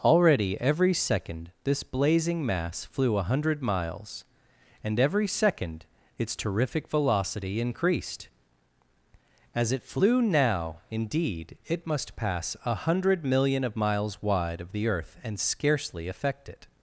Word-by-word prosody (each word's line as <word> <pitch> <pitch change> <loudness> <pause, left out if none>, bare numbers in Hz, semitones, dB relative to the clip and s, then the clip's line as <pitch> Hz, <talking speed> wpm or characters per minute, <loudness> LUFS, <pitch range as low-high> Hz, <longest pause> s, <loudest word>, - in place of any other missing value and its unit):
Already 150 - +6
every 175 +8 +3
second 85 - -1
this 140 +1 0
blazing 160 +5 +2
mass 85 -8 -3
flew 125 -6 +1
a 100 - +1
hundred 150 - 0
miles, 90 -8 -4 0.6
and 110 +1 -1
every 200 +11 +3
second 95 - 0 0.3
its - - -2
terrific 115 +9 -1
velocity 105 -7 0
increased. 155 +9 -1 1.3
As 120 -1 +1
it 130 -1 -2
flew 235 +6 +3
now, 120 - +2
indeed, 110 - -3
it 165 +1 -3
must 155 -4 -3
pass 90 -6 -3
a 120 - +1
hundred 175 - +1
million 135 0 +2
of 120 -3 -3
miles 105 -2 -1
wide 85 -5 0
of 85 +1 -11
the 105 +2 -2
earth 85 -8 -3
and 110 -4 -6
scarcely 90 - 0
affect 140 +8 -4
it. - - -17
120 Hz, 135 wpm, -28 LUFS, 95-155 Hz, 1.3 s, Already